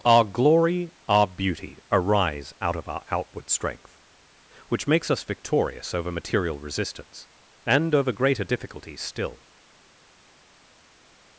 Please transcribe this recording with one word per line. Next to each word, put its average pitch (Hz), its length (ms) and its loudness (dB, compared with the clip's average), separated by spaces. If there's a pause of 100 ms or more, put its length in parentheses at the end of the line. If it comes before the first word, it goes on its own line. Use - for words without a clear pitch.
Our 117 200 8
glory 165 680 2 (140)
our 104 200 6
beauty 92 500 -4 (140)
arise 90 680 2
out 87 160 -2
of 80 120 -8
our 76 240 -8
outward - 400 -6
strength, - 500 -6 (680)
which - 200 -4
makes 160 240 0
us 127 120 -2
victorious 82 680 -4
over 87 180 -4
material 85 480 -2
resistance, - 680 -10 (400)
and 151 260 2
over 135 180 2
greater 117 320 0
difficulties - 560 -8
still. - 420 -8 (2000)